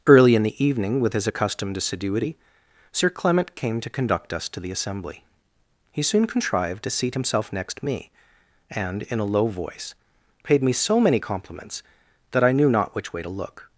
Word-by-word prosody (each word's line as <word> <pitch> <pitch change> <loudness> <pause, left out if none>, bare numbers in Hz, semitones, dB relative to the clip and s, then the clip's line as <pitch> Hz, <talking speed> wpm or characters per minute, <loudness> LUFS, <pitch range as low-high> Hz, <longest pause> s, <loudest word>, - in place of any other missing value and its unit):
Early 130 -4 +11
in 110 - +3
the 110 +5 -2
evening, 130 -3 +1
with 115 -3 +1
his 105 -2 -1
accustomed 100 -1 -2
assiduity, 100 - -3 0.5
Sir 180 - +3
Clement 180 0 0
came 115 -2 -3
to - - -8
conduct 130 -4 -2
us - - -4
to - - -10
the 90 +1 -8
assembly. 95 0 -6 0.7
He - - -4
soon 210 +9 +4
contrived 100 - -2
to - - -4
seat 125 +1 -1
himself 130 -5 -1
next 95 -1 -7
me, - - -5 0.6
and, 95 +3 -5
in 120 - -5
a 105 - -1
low 105 +2 +2
voice, 90 -6 -8 0.5
paid 145 -2 +3
me 130 -1 +3
so 215 - +3
many 205 - +5
compliments, 95 -3 -7 0.5
that 125 - +2
I 125 +1 +7
knew 145 +2 +5
not 110 -5 +1
which - - -6
way 85 - -5
to 85 - -9
look. 95 +1 -10
115 Hz, 185 wpm, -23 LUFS, 100-135 Hz, 0.7 s, Early